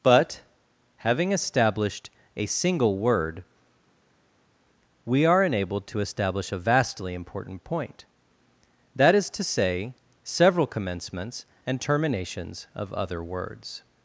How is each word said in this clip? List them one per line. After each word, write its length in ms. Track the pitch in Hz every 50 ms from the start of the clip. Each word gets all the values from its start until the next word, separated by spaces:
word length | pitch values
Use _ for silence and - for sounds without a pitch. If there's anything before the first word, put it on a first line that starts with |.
| -
"But, 380 | 131 123 131 170 - - - _ _ _ _ _ _ _ _ _ _ _
having 340 | _ - 113 120 139 175 190
established 760 | 202 180 - - - 131 113 110 95 107 107 101 - - - - _ _ _ _ _
a 120 | - 107
single 500 | 101 - - - 180 185 156 123 107 98
word, 460 | 95 104 123 120 92 80 80 82 95 95 _ _ _ _ _ _ _ _ _ _ _ _ _ _ _ _ _ _ _ _ _ _ _ _ _ _ _ _ _ _ _ _
we 200 | 117 123 139 156
are 180 | 165 175 190
enabled 440 | 196 175 127 101 98 90 98 101 95 -
to 120 | - 107
establish 520 | 101 - - - 101 95 92 98 92 -
a 60 | 104 90
vastly 560 | 87 113 120 131 120 - - - 98 92 90
important 500 | 90 90 - - 101 98 98 95 90 _
point; 400 | - 160 165 127 - - - - _ _ _ _ _ _ _ _ _ _ _ _ _ _ _ _ _ _
that 200 | - 131 160 190
is 140 | 208 190 -
to 120 | - -
say, 520 | 185 - - - 101 92 90 90 101 123 127 _ _ _ _ _
several 440 | _ - - - 170 190 180 175 147
commencements 760 | - - 113 98 90 90 87 - - - 87 92 117 - - - _ _ _ _
and 140 | - 131 127
terminations 880 | - - 147 147 160 156 123 92 90 - - - 87 90 95 - - _ _
of 180 | - 104 95
other 300 | - 95 98 87 87 85
words. 640 | 85 85 90 90 90 - - 113 107 - - - _ _ _ _